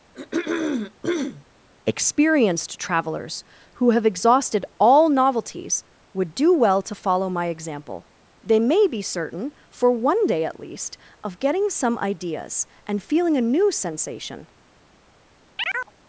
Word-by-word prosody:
Experienced 275 - +2
travelers, 165 -3 -4 0.3
who 245 -1 +3
have 230 -1 +3
exhausted 220 +2 +3
all 280 +9 +8
novelties, 260 -4 +1 0.3
would 185 -4 -4
do 330 +6 +5
well 210 - +4
to 210 +2 -8
follow 190 -1 -1
my 175 -1 -3
example; 160 -3 -9 0.4
they 220 -1 +4
may 320 - +4
be 225 - -3
certain, 185 - -5 0.2
for 245 0 +2
one 295 - +2
day - - 0
at - - -7
least, - - -9 0.3
of 190 -4 -9
getting 380 +9 0
some 240 -7 0
ideas, 185 -6 -4 0.2
and 205 -1 -4
feeling 315 - +1
a 235 -2 +1
new 395 +9 +4
sensation. 170 - -5
230 Hz, 120 wpm, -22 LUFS, 185-285 Hz, 0.4 s, all